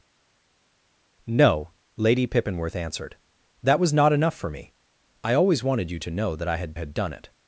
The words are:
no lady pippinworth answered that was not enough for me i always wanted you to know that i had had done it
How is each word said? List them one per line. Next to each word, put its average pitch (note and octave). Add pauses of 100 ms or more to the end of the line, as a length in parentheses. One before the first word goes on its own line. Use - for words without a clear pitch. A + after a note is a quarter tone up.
(1300)
no A2+ (240)
lady A#2+
pippinworth F2
answered E2 (440)
that C#3
was E3
not D3+
enough D3+
for -
me C#2 (500)
i A#2
always D3+
wanted A2+
you E2
to D#2+
know F2+
that E2
i E2
had E2
had D#2+
done F2+
it - (200)